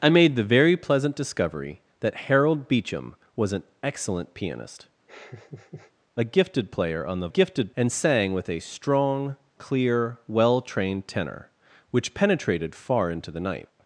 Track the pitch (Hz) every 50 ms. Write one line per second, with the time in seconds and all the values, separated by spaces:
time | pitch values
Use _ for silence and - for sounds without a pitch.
0 | 147 151 165 170 170 160 135 120 107 104 117 127 151 165 180 170 - - 143 135
1 | 139 147 139 - 139 - - - 90 80 78 73 69 71 80 - _ _ _ _
2 | - 110 - - - - 135 139 143 156 160 147 131 _ 135 113 - - - 73
3 | 64 60 - _ _ _ _ - 107 95 101 92 - _ _ _ - 139 143 -
4 | - - 95 87 85 - _ - 104 85 65 58 57 - - - - _ _ _
5 | _ _ - - - - - 110 - _ 147 - - _ - - - _ _ _
6 | _ _ _ 117 117 113 - 190 185 - - 135 104 - - - 90 82 80 80
7 | 71 78 92 92 90 85 - 185 185 - - - 113 92 _ 127 120 120 - -
8 | - 165 139 117 101 95 95 92 90 - 85 82 - - - - - 139 139 139
9 | 139 139 135 135 139 139 139 _ _ _ _ _ - - 135 131 127 123 120 120
10 | 117 117 120 _ _ - 107 113 113 120 123 127 127 - - - 98 95 98 95
11 | - - - 107 85 67 - - - _ _ _ _ _ _ _ _ _ - 123
12 | - - _ - 202 208 190 151 - - 92 82 80 78 - - - - 131 117
13 | 95 85 85 82 78 - 76 82 90 95 85 53 - _ _ _ _